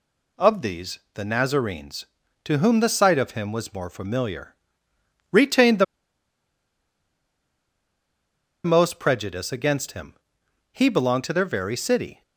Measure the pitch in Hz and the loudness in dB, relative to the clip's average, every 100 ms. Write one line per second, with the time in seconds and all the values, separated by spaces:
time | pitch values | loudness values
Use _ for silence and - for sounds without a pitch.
0 | _ _ _ _ 190 208 117 85 95 - | _ _ _ _ 2 2 -6 -6 -10 -14
1 | _ - 104 117 131 143 113 85 71 - | _ -10 -2 0 0 0 -2 -8 -12 -16
2 | - _ _ _ - 147 202 226 220 - | -18 _ _ _ -4 2 2 2 0 2
3 | 196 151 120 113 104 113 - 95 90 - | 4 4 0 -4 -4 -6 -6 -10 -10 -8
4 | 98 123 117 78 60 _ _ _ _ _ | -6 -4 -4 -6 -12 _ _ _ _ _
5 | _ _ _ 190 269 - 240 220 190 _ | _ _ _ 4 4 6 4 6 0 _
6 | _ _ _ _ _ _ _ _ _ _ | _ _ _ _ _ _ _ _ _ _
7 | _ _ _ _ _ _ _ _ _ _ | _ _ _ _ _ _ _ _ _ _
8 | _ _ _ _ _ _ 170 165 170 - | _ _ _ _ _ _ 2 4 4 0
9 | 156 123 104 90 - 127 147 143 - 95 | 0 0 -4 -8 -8 -4 -2 -2 -6 -14
10 | 71 _ _ _ _ _ _ - 262 190 | -16 _ _ _ _ _ _ -2 0 2
11 | 127 127 127 165 190 104 95 120 - 247 | 0 -2 -2 -4 -2 -4 -4 -6 -2 -2
12 | 98 - _ | -4 -14 _